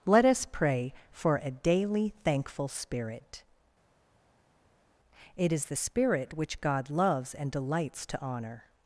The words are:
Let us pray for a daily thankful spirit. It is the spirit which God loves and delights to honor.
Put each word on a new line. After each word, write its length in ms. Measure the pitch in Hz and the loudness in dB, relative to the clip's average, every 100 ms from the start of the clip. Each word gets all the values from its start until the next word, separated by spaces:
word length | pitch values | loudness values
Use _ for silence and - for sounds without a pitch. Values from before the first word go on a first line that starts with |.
| - | 6
Let 180 | 214 | 6
us 220 | 254 254 - | 8 4 -2
pray 420 | - 151 127 127 - - | 0 0 0 -4 -10 -20
for 280 | - 165 147 | -2 0 2
a 80 | 139 | -2
daily 600 | 131 165 180 202 208 214 - | -2 2 2 2 0 -2 -2
thankful 440 | - 139 - - 143 | 0 0 -2 -6 -6
spirit. 760 | - - 123 113 117 _ - _ _ _ _ _ _ _ _ _ _ _ _ _ _ _ _ _ - - - | -8 -8 -8 -8 -12 _ -20 _ _ _ _ _ _ _ _ _ _ _ _ _ _ _ _ _ -20 -20 -2
It 160 | 175 | 0
is 140 | 160 - | 0 -2
the 100 | |
spirit 600 | 143 - - 254 156 - | -4 -2 0 2 2 -2
which 280 | 156 156 - | -6 -6 -2
God 300 | 151 139 131 | 0 0 0
loves 420 | 151 190 135 127 | 2 2 2 -2
and 200 | - 139 | -6 -4
delights 540 | 139 131 160 147 - - | -4 -2 -2 -2 -6 -8
to 140 | - | -8
honor. 440 | 135 123 113 113 - _ | -6 -6 -8 -12 -18 _